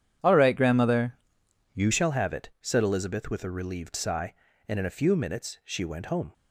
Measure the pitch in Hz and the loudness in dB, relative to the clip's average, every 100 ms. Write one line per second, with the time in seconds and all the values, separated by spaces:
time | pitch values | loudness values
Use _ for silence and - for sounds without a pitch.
0 | _ _ 180 180 135 123 131 123 120 120 | _ _ 4 6 6 4 4 4 4 2
1 | 120 - _ _ _ _ _ 98 104 - | 0 -6 _ _ _ _ _ 0 0 2
2 | 170 135 95 78 - _ - 127 104 98 | 0 0 -2 -4 -12 _ -2 0 2 0
3 | 95 104 - 107 95 92 92 90 82 - | -2 -6 -6 -6 -6 -6 -6 -8 -8 -8
4 | 107 82 90 _ _ _ - 104 92 - | -4 -4 -6 _ _ _ -6 -4 -4 0
5 | 156 190 90 104 - - - - 82 78 | 2 2 0 -6 -10 -16 -12 -6 -6 -6
6 | - 175 76 _ _ | -6 -6 -6 _ _